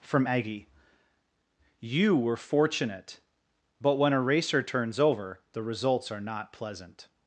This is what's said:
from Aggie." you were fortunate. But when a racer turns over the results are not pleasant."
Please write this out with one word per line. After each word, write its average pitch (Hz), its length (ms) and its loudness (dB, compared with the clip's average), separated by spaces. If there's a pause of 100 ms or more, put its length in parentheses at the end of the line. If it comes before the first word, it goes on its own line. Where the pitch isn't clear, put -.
from 131 260 0
Aggie." 110 440 -4 (1120)
you 165 360 2
were 117 200 2
fortunate. 143 840 -2 (600)
But 143 160 2
when 143 160 4
a 135 80 4
racer 139 420 2
turns 117 360 -4
over 107 420 2 (120)
the 113 100 -6
results 117 480 -2
are 104 100 -8
not 107 320 -8
pleasant." 90 560 -14 (180)